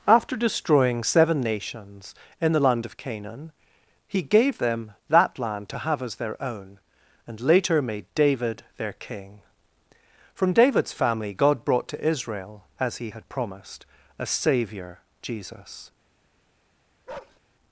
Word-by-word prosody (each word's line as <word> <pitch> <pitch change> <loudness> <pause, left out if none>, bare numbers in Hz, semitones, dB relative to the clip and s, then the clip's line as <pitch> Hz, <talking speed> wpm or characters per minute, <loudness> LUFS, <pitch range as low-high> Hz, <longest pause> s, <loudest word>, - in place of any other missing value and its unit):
After 230 +4 +6
destroying 145 - +2
seven 160 0 +4
nations 105 -3 -6 0.3
in 160 0 +3
the 155 - +4
land 125 -4 +3
of - - -13
Canaan, 115 +6 -9 0.6
he 190 -2 -2
gave 235 +9 +4
them 115 -3 -2 0.2
that 170 +4 +5
land 105 -5 -5
to - - -7
have 155 -3 -2
as 125 -4 -6
their 110 -3 -6
own 100 -7 -8 0.5
and 115 -2 -11
later 165 +4 +4
made 110 -5 -6
David 130 -7 +1
their - - -5
king. 100 +1 -12 0.9
From 185 -1 +1
David's 245 +6 +5
family 110 -3 -1
God 140 +3 +3
brought 125 - +1
to - - -4
Israel, 105 -9 -4 0.2
as 130 -2 -2
he 115 -3 -7
had 110 0 -14
promised, 100 -7 -8 0.3
a - - -4
Saviour, 100 - -1 0.2
Jesus. 105 - -10
120 Hz, 130 wpm, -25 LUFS, 105-155 Hz, 0.9 s, After